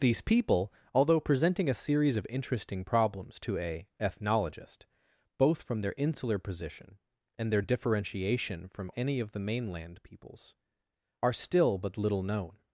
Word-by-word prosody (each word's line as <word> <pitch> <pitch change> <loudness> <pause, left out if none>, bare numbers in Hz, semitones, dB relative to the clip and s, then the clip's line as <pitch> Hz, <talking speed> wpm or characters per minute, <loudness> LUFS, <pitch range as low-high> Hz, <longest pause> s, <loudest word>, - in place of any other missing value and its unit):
These 120 -4 +4
people, 220 - +3 0.2
although 155 +5 +6
presenting 160 +4 +3
a 130 - +2
series 145 0 +2
of 105 - -3
interesting 120 -6 -4
problems 105 -1 0
to - - -2
a 85 +2 -5
ethnologist, 105 +1 -2 0.5
both 150 +4 +4
from 115 -3 -4
their 100 -1 -2
insular 135 -7 -1
position, 90 +1 -10 0.4
and 115 -1 -2
their 105 - +5
differentiation 100 -3 -1
from 95 -2 -9
any 130 +2 -1
of 110 -2 -4
the 105 - -6
mainland 100 -6 -5
peoples, - - -20 0.7
are 125 0 +3
still 170 - +3
but 95 +2 -6
little 105 -2 +1
known. 100 0 -4
105 Hz, 145 wpm, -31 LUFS, 95-130 Hz, 0.7 s, although